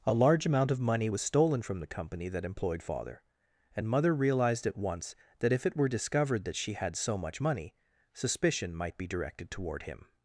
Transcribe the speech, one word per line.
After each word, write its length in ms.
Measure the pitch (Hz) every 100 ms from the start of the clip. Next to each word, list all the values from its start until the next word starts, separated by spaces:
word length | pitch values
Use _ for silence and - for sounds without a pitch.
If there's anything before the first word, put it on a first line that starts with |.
A 100 | -
large 340 | 117 127 160 170
amount 240 | 135 135
of 80 | 131
money 300 | 120 117 110
was 140 | 98
stolen 400 | - 143 160 131
from 200 | - 95
the 60 | 76
company 420 | - 80 87 90
that 160 | 92
employed 360 | 90 92 92 82
father, 440 | - 69 57 - _ _ _ _ _ -
and 120 | 110
mother 260 | 127 165
realized 520 | 151 135 131 120 117 110
at 120 | -
once 380 | 98 87 - - _ _
that 120 | 117
if 140 | 123 185
it 100 | 151
were 120 | 139
discovered 560 | 113 - 147 143 117
that 120 | 90 -
she 180 | -
had 220 | 101 92 82
so 220 | - 101
much 240 | 80 -
money, 340 | 147 123 78 _ _ _ _
suspicion 640 | - 123 - 175 - 92 85
might 220 | 85 -
be 100 | 90
directed 420 | 90 71 - 85
toward 340 | - 87 73
him. 240 | - 65 - _